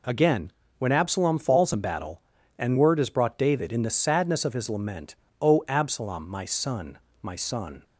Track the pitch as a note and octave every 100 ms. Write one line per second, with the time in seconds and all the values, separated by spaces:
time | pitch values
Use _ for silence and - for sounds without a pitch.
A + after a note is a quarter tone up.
0 | - A#2 E3 A2+ E2+ _ _ _ B2+ C#3+
1 | F3 - E3+ D#3+ - C3 F3+ G#2+ F#2+ D#2+
2 | D2+ - _ _ _ - A#2+ B2+ D3+ D#3+
3 | B2 C3+ A#2 - C#3 C#3 E2+ A#2 A2+ -
4 | - D#3+ F3 D#3+ C#3+ A#2+ A2 G#2 G#2 F2+
5 | D2 - _ _ D3+ D3+ - C#3+ D3+ -
6 | G#2+ E2+ E2 G2 F#2 - C#3 A#2 D#2 -
7 | _ _ G2 F2 - A#2+ E2+ C2+ _